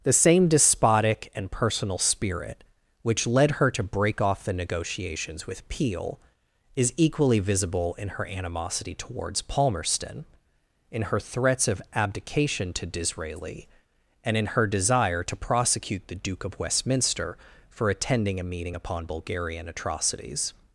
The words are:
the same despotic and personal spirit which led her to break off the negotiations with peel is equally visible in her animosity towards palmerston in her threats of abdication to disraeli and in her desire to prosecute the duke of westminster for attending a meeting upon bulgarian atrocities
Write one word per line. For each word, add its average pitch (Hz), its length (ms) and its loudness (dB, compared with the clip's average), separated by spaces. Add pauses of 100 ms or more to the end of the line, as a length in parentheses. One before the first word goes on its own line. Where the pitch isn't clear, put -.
the 131 100 4
same 175 340 8
despotic 110 880 4
and 98 160 -6
personal 104 480 -2
spirit - 640 -2 (400)
which 117 240 0
led 131 260 6
her 135 180 4
to - 120 -4
break 101 380 0
off 98 240 2
the 101 80 -2
negotiations 85 920 -6
with - 240 -10
peel 95 500 -4 (560)
is 123 220 2
equally 151 420 4
visible 92 580 0
in 101 120 -8
her - 180 -6
animosity 87 680 -6
towards 90 480 -6
palmerston - 840 -2 (680)
in 110 120 -2
her 104 160 0
threats 127 480 0
of 101 140 -2 (140)
abdication 107 800 -2
to - 120 -6
disraeli 85 840 -8 (560)
and 110 140 0
in 110 100 0
her 113 200 2
desire 98 560 2
to - 140 -6
prosecute 117 720 -2
the - 80 -10
duke 98 280 -6
of 98 160 -8
westminster 92 800 0 (320)
for 107 200 0
attending 101 480 0
a 90 60 -4
meeting 87 320 -6
upon 85 320 -6
bulgarian 82 640 -6
atrocities - 880 -4 (180)